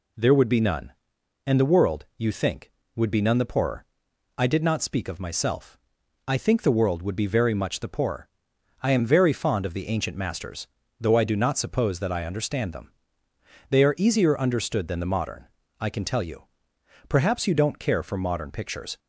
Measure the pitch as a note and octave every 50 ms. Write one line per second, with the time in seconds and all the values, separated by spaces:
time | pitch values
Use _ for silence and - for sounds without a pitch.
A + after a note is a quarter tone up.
0 | _ _ _ G#2+ G#2+ B2 C#3+ C#3 B2+ G#2+ A#2+ A#2 A2+ G2+ E2 C#2 A1 - _ _
1 | _ _ _ _ _ _ _ _ _ C#3 C3+ C3 C3+ C#3 E3+ F#3 C3 F2 D#2+ D2+
2 | - _ _ _ A#2 A2 G#2 - - B2 D2 - - _ _ _ _ _ _ A2+
3 | A#2 A2 F#2+ G#2+ G2+ A2 A#2+ B2 B2 - - A#2 F2+ C#2 A1+ - _ _ _ _
4 | _ _ _ _ _ _ _ - B2+ C3 D3+ D#3+ D#3 E3 D#3+ - - - - B2
5 | G2 - F2 F2+ F#2 E2+ E2 - - B2+ E2 - - - _ _ _ _ _ _
6 | _ _ _ _ _ - C3+ B2+ - - A3+ A3+ - - A#2+ A2 A2+ G2+ F2 E2+
7 | F2 G2+ F#2+ F#2+ G#2 G2 F#2 A#2 A#2+ A#2+ A2 G2+ G2 F#2+ - - - - - -
8 | C#3 G#2 D2 - - _ _ _ _ _ _ _ _ _ _ _ - C3+ C3+ B2
9 | A#2 G#2+ C#3 F3 F#3 E3 C3+ - - D#3+ B2 G2+ F#2 F2+ E2+ G2 F2+ - A2+ A2
10 | - - E2+ F#2+ F#2+ F2 D#2+ - - A1+ - - - _ _ _ _ _ _ _
11 | A2 A2 A2+ A#2 A2+ G2+ G#2+ G2+ A#2 C3+ C#3+ - - F#2+ - B2+ B2 G#2 F2+ F2
12 | G2 F2+ F2+ F2 E2+ E2 F2+ G#2 - - - C3+ A2+ F2 D2 B1 A1+ _ _ _
13 | _ _ _ _ _ _ _ _ _ _ - - _ _ C3+ C3+ C#3 C#3+ D3 -
14 | F#3 A#3 G#3 A3+ F#3 D#3 D3 - C3+ B2+ B2 A#2 - - - G#2+ F2 E2 F2 E2+
15 | F2 F2+ F#2+ F#2 D#2+ A#1+ A1 A#1+ - _ _ _ _ _ _ _ A2 G#2+ - A2
16 | F#2+ - - A#2+ F2+ E2 C#2 - _ _ _ _ _ _ _ _ _ _ _ -
17 | _ - - C#3 C3+ G3 A#3+ - - G#3 E3 C#3 D3 D3 - _ - - A#2 E2+
18 | D#2+ - G#2 F#2+ F#2 F2+ F2 E2 D#2 C#2 - - F2 - - - - - - _
19 | _